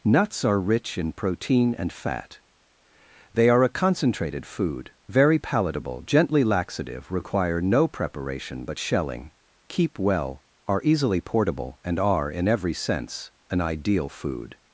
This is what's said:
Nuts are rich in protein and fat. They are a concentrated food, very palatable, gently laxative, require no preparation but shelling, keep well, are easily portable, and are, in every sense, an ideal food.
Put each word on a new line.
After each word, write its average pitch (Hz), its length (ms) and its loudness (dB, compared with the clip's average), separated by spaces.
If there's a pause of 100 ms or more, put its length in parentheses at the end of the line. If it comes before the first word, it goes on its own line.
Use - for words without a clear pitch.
Nuts 156 400 2
are 104 160 4
rich 104 380 0
in 80 160 -2
protein 120 640 0
and 90 160 -4
fat. - 460 -8 (920)
They 117 160 6
are 123 140 6
a 127 60 4
concentrated 110 760 0
food, 73 460 -4 (160)
very 139 300 4
palatable, 73 640 -2
gently 147 420 2
laxative, 87 680 -2
require 90 500 0
no 117 260 2
preparation 67 800 -6
but 69 140 -8
shelling, 67 540 -2 (360)
keep - 300 -2
well, 82 440 0 (240)
are 98 180 2
easily 139 360 2
portable, 73 640 -2
and 87 160 -2
are, 87 300 2
in 87 180 0
every 92 260 0
sense, - 560 -6 (200)
an 90 100 0
ideal 80 480 0
food. 60 480 -8 (180)